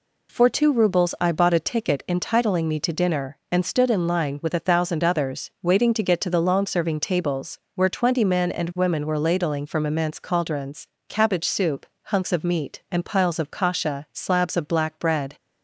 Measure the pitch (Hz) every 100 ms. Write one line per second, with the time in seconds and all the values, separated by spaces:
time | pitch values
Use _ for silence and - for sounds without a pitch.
0 | _ _ _ - 247 - 302 247 220 180
1 | 175 - 175 165 175 170 - 233 - 143
2 | - 180 - 226 220 180 160 156 - 160
3 | 180 151 135 - _ 180 175 - 247 202
4 | 170 175 147 143 160 165 - 175 175 156
5 | 170 170 135 135 - _ 175 196 240 226
6 | 185 175 180 170 175 190 202 180 165 151
7 | - 180 165 135 131 - _ - 185 -
8 | 240 254 202 180 180 - 170 180 180 160
9 | 147 151 160 180 165 143 147 160 151 156
10 | 160 - - 175 170 147 135 147 - _
11 | _ - 220 175 - - 180 139 - _
12 | - 196 180 170 175 175 143 - _ 175
13 | - 196 180 160 147 - 180 180 160 143
14 | 151 - - 180 175 175 151 165 156 _
15 | 165 156 135 - _ _